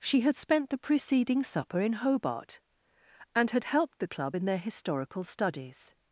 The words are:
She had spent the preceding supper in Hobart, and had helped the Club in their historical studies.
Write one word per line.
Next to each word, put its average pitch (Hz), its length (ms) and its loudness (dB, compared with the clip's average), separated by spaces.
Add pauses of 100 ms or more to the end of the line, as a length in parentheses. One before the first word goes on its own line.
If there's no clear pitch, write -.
She 269 180 4
had 269 140 2
spent - 360 0
the 262 80 -2
preceding 262 640 2
supper - 360 -2
in 214 140 2
Hobart, 220 640 -2 (760)
and 233 160 4
had 240 140 0
helped 302 340 2
the 185 80 -2
Club 139 280 -4
in 180 120 -2
their 190 120 0
historical 175 680 -4
studies. 135 720 -6 (160)